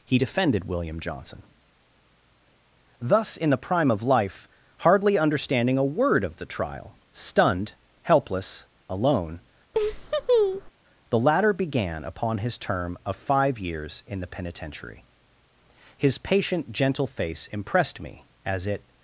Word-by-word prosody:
He 130 - +3
defended 130 -3 +1
William 85 -2 -6
Johnson. 70 -6 -9 1.6
Thus 190 - +3
in 160 -2 +1
the 135 - +4
prime 170 -6 +1
of 110 -2 +1
life, 115 -8 +1 0.3
hardly 200 +4 +5
understanding 135 -4 +2
a 135 - +3
word 140 +1 +2
of - - -6
the - - -10
trial, - - -7
stunned, 100 +3 +3 0.3
helpless, 95 0 +1 0.2
alone, 95 - 0 1.7
the 115 - +3
latter 155 - +4
began 120 - -3
upon 115 -1 -4
his 120 +3 -3
term 90 -2 -4
of 100 - -4
five 135 -2 +1
years 80 -5 -7
in 100 -2 -8
the 90 - -8
penitentiary. 85 -5 -10 0.9
His 140 -4 +3
patient, 185 -9 0
gentle 135 +5 +1
face 80 -8 -3
impressed 105 -1 0
me - - -15 0.2
as 95 -1 -2
it 100 -8 -5
115 Hz, 125 wpm, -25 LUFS, 90-140 Hz, 1.7 s, hardly